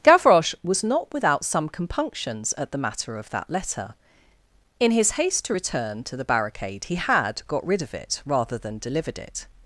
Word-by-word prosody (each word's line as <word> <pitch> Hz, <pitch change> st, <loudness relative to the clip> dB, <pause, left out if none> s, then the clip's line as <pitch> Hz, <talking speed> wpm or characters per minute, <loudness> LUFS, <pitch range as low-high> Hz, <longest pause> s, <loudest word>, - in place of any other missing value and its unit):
Gavroche 310 Hz, -, +9 dB
was 190 Hz, +3 st, +1 dB
not 275 Hz, +10 st, 0 dB
without 150 Hz, -, +2 dB
some 160 Hz, -3 st, 0 dB
compunctions 175 Hz, -, -3 dB
at 140 Hz, -3 st, -6 dB
the 140 Hz, -, -5 dB
matter 125 Hz, -4 st, -4 dB
of 105 Hz, 0 st, -12 dB
that -, -, -5 dB
letter. 185 Hz, +3 st, -4 dB, 0.9 s
In 235 Hz, -2 st, +5 dB
his 225 Hz, -2 st, +5 dB
haste 370 Hz, +5 st, +1 dB
to 230 Hz, -, -1 dB
return 120 Hz, -, -3 dB
to 130 Hz, -, -8 dB
the 135 Hz, -, -6 dB
barricade, 105 Hz, -5 st, -2 dB
he 175 Hz, -, -4 dB
had 175 Hz, -, +2 dB
got 150 Hz, +3 st, -3 dB
rid 195 Hz, +4 st, +1 dB
of -, -, -9 dB
it -, -, -4 dB
rather 120 Hz, -4 st, -1 dB
than 110 Hz, 0 st, -9 dB
delivered 135 Hz, +9 st, -4 dB
it. -, -, -10 dB
155 Hz, 185 wpm, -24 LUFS, -, 0.9 s, Gavroche